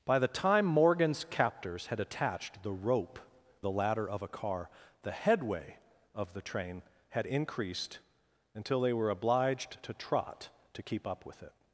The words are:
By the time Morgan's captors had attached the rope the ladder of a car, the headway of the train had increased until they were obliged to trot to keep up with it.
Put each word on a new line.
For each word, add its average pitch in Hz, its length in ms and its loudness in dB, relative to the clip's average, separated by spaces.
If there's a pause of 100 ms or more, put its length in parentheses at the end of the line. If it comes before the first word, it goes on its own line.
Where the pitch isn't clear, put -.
By 131 140 4
the 127 80 4
time 202 380 4
Morgan's 165 640 4
captors 95 580 0
had 110 120 -2
attached 107 640 -4
the 104 80 -4
rope 98 480 -2 (420)
the 98 100 0
ladder 104 380 0
of 98 140 -4
a 95 60 -8
car, 92 420 -6 (320)
the 95 100 -6
headway 110 680 0 (360)
of 101 200 -6
the 98 80 -8
train 90 400 -6 (280)
had 110 160 -2
increased 123 720 -4 (560)
until 127 260 -2
they 127 120 2
were 113 180 2
obliged 123 720 0
to - 120 -10
trot - 560 -4 (240)
to 113 80 -10
keep - 240 -4
up 92 180 -6
with - 180 -14
it. 76 100 -16 (220)